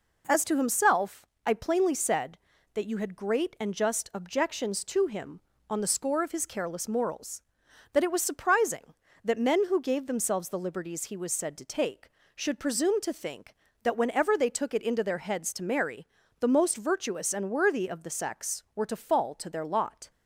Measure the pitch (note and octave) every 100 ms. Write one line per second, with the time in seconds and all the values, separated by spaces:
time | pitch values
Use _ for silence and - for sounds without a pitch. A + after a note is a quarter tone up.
0 | _ _ - D4 - C#4+ B3+ - G#4 F3+
1 | G3 - _ _ - D#4 - F4 F#4 C4+
2 | - E3+ C3+ - _ _ _ - G3+ A3
3 | G#3 F3+ G3 A#3+ F4 - G#3 F#3+ G#3+ A3+
4 | - G3 F3+ C4 E4 - A3 G3 - G4
5 | F#4+ G3 C#3 D#3+ _ _ - G#3+ G3+ -
6 | C4+ D4 E4+ E4 - G3+ E3+ F3 - A3+
7 | A3+ - - - _ _ _ - - C#4+
8 | F4 F4 G4+ C#4+ - G4+ F#4+ D#3+ - _
9 | _ _ G3+ A3+ B3 E4+ F#4 F#4 C4 C4+
10 | C4+ B3 - F#3 F3 F#3 F3+ F3+ E3+ E3+
11 | - G3 F3 - D#3+ D3 - - G#3+ G#2
12 | - _ _ - - C4 C#4+ A#3 E4+ G#4+
13 | F#4 C4+ E3 A#2 - _ _ _ A#3+ A3
14 | A#3 C4 D#4 G#4 B3 - C#4+ A3+ A3+ A#3
15 | G3+ F3 F3+ F#3+ D#3+ - F3+ C#4 E3+ A#2
16 | - _ _ _ A#3+ C#4 F4 - A3+ F#4+
17 | - E3+ E3+ G3 G3 B3+ G4 C#4 F3+ E3
18 | E3 - D3 - - - _ - G#3+ A3
19 | - D4+ C3 D3 E3+ E3 D#3 G#3 E3 _
20 | - _